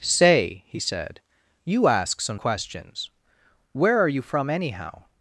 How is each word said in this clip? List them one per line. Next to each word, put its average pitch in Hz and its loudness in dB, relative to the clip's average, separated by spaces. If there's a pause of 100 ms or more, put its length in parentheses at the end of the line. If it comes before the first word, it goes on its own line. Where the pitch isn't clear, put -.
"Say," 110 4
he - -10
said, - -6 (420)
"you 214 0
ask 104 2
some 104 -6
questions. - -8 (640)
Where 208 2
are 190 4
you 139 -2
from, 139 -4
anyhow?" 113 -6 (160)